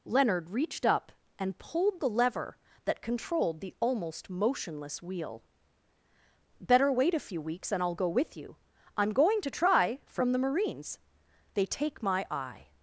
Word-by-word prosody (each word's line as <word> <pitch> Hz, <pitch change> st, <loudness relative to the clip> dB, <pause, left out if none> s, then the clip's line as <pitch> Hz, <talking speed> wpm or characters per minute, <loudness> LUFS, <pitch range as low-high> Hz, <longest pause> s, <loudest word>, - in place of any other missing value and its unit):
Leonard 210 Hz, -10 st, +3 dB
reached 255 Hz, -, -2 dB
up -, -, +3 dB, 0.3 s
and 190 Hz, -2 st, -4 dB
pulled 365 Hz, +3 st, 0 dB
the 265 Hz, -, +1 dB
lever 240 Hz, +2 st, 0 dB, 0.3 s
that -, -, -1 dB
controlled 235 Hz, -, -1 dB
the 190 Hz, -, -8 dB
almost 225 Hz, -11 st, -2 dB
motionless 180 Hz, -, -2 dB
wheel. 175 Hz, -1 st, -7 dB, 1.2 s
"Better 255 Hz, +3 st, +6 dB
wait 270 Hz, +7 st, +3 dB
a 310 Hz, -, +1 dB
few 170 Hz, -5 st, -6 dB
weeks 160 Hz, +6 st, -6 dB
and 180 Hz, -2 st, +1 dB
I'll 175 Hz, -1 st, 0 dB
go 180 Hz, +1 st, 0 dB
with 250 Hz, -, 0 dB
you. -, -, -12 dB, 0.4 s
I'm 205 Hz, +1 st, +2 dB
going 385 Hz, -, +5 dB
to 280 Hz, -, -3 dB
try 335 Hz, -6 st, +4 dB
from 250 Hz, 0 st, 0 dB
the 255 Hz, -, +2 dB
Marines. 280 Hz, +11 st, -1 dB, 0.6 s
They 195 Hz, -2 st, +2 dB
take 295 Hz, 0 st, -3 dB
my 190 Hz, -1 st, +1 dB
eye." 125 Hz, -, -6 dB
230 Hz, 160 wpm, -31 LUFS, 180-275 Hz, 1.2 s, Better